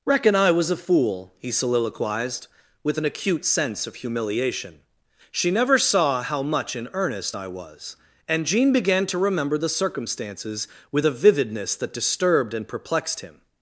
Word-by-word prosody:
"Reckon 260 -7 +4
I 195 -1 +6
was 170 0 +3
a 180 - 0
fool," 95 - 0
he 125 +6 -8
soliloquized, 120 -1 -1 0.4
with 150 +1 -1
an 155 - -1
acute 165 +2 -1
sense - - +1
of - - -12
humiliation. 115 - -3 0.5
"She 175 - +1
never 250 +7 +5
saw 145 - +3
how 140 +1 -3
much 145 -1 -2
in 120 0 -7
earnest 190 0 -3
I 95 -1 -8
was." 90 -1 -12 0.3
And 160 0 0
Jean 240 - +4
began 195 -6 +3
to 185 -2 -2
remember 165 -7 +1
the 165 +2 -2
circumstances 110 - -4 0.2
with 145 +2 +1
a 155 - +5
vividness 120 - +3
that - - -7
disturbed 120 - +2
and 110 -2 -5
perplexed - - -3
him. - - -17
145 Hz, 165 wpm, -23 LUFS, 115-185 Hz, 0.5 s, I